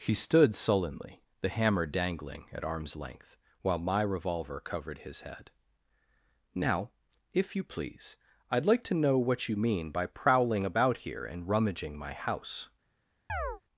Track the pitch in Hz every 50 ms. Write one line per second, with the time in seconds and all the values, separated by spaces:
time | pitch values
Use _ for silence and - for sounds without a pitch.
0 | - - 110 - - - - 165 156 123 107 - - - 104 98 90 76 71 -
1 | - - - - _ _ _ _ - 95 - 113 113 110 101 90 82 76 71 92
2 | 87 90 87 78 78 67 65 69 - - - - - 80 80 80 78 - - 76
3 | 71 64 62 - - - - _ _ _ _ _ - 98 87 82 85 90 92 104
4 | 107 101 95 87 82 92 85 85 78 69 71 69 _ - - 82 73 78 76 -
5 | - 76 76 - - 73 - - - - _ _ _ _ _ _ _ _ _ _
6 | _ _ _ _ _ _ _ _ _ _ _ - 156 139 95 82 - - _ _
7 | _ _ - _ _ _ - 175 190 - - 196 185 - - - 73 - - -
8 | - - - _ _ _ _ _ _ _ 123 123 143 196 226 240 - - 185 165
9 | 151 139 135 131 123 123 127 - - - 107 101 110 117 110 87 80 78 73 87
10 | 90 - _ - - 135 131 131 123 120 110 101 95 98 85 113 123 131 117 -
11 | - - 58 58 62 57 71 87 85 90 104 110 113 104 90 - 85 76 73 76
12 | 71 71 67 - - 120 104 71 - - - - - - _ _ _ _ _ _
13 | _ _ _ _ _ _ 855 740 554 494 440 392 _ _ _